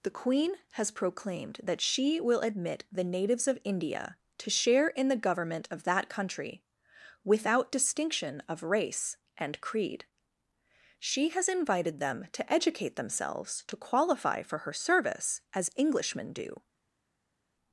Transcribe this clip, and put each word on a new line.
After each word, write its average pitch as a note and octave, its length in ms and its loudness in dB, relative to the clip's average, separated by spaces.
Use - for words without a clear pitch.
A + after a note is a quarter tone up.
"The F#3+ 80 -2
Queen D4 440 2
has G#3+ 200 -2
proclaimed - 680 -4
that F3+ 200 -2
she D4+ 400 2
will A#3+ 220 4
admit F#3 500 -2
the F#3 120 0
natives F#3+ 440 0
of B3+ 160 0
India F#3 520 -4
to - 120 -6
share C4 380 4
in C4+ 200 0
the C4 80 2
government E3+ 560 -2
of D#3+ 120 -10
that F3+ 240 2
country D#3 540 -8
without A3 480 4
distinction B3+ 760 0
of D#3+ 140 -4
race F3 540 0
and D3 240 -6
creed. - 460 -4
She D4+ 300 0
has F4+ 180 0
invited F#3+ 500 2
them D3+ 340 -2
to - 200 -2
educate D#4+ 440 2
themselves - 680 -4
to - 100 -10
qualify - 680 2
for - 160 -6
her - 140 -6
service - 680 0
as F#3+ 220 0
Englishmen - 580 0
do. - 280 -10